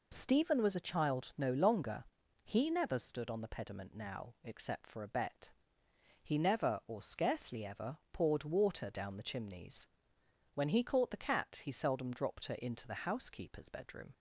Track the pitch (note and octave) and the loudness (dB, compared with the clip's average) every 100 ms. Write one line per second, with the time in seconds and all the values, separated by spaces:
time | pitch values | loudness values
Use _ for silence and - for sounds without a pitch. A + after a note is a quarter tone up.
0 | _ - - C4+ D#4+ C#4 G#3+ F#3+ - F3+ | _ -2 4 4 6 4 4 2 0 2
1 | D3+ B2+ - - C3+ C3 F#3+ A3+ B2 G#2+ | 4 2 -2 0 2 6 6 6 0 -6
2 | - _ _ _ - G#3 D4+ E4+ D#4 B2+ | -10 _ _ _ 0 2 4 2 2 0
3 | - - A#2+ A2+ A2 - A2 G2 F#2+ A2 | 0 -2 -4 -4 -4 -6 -6 -8 -8 -10
4 | G#2 F#2+ G#2+ - A#2+ - - A#2 - A2+ | -8 -8 -12 -12 -12 -6 -4 -4 -8 -10
5 | G#2 B2 - _ - - _ _ _ _ | -4 -2 -4 _ -20 -20 _ _ _ _
6 | _ _ - D3 E3+ A3 C#3 G#2 - G#2+ | _ _ -2 2 2 2 2 0 -4 -8
7 | - - F3+ D#4 - A2+ G2+ G2+ A2 D#3 | -6 0 0 0 -4 -6 -6 -6 -8 -8
8 | _ - D#3+ D3+ D3 F3+ G3+ - G#2 G2 | _ 0 2 2 2 4 4 2 -4 -4
9 | G2 G2 - C3 G#2+ F2+ F2+ - - _ | -4 -4 -4 -4 -6 -8 -2 -2 -2 _
10 | _ _ _ _ _ - D3 G#3+ B3 C4 | _ _ _ _ _ -2 2 2 4 2
11 | B3 - - G#3+ - - - - C#3+ C3 | 2 -2 0 0 0 -8 -4 0 0 0
12 | B2+ B2 C3 - - A#2+ B2 A#2 - G2+ | -2 -2 -2 -2 -6 -4 -4 -6 -6 -6
13 | - A#3+ - - E2+ - D#2 - - - | -4 -2 -4 -6 -10 -8 -8 -8 -10 -12
14 | - - | -14 -16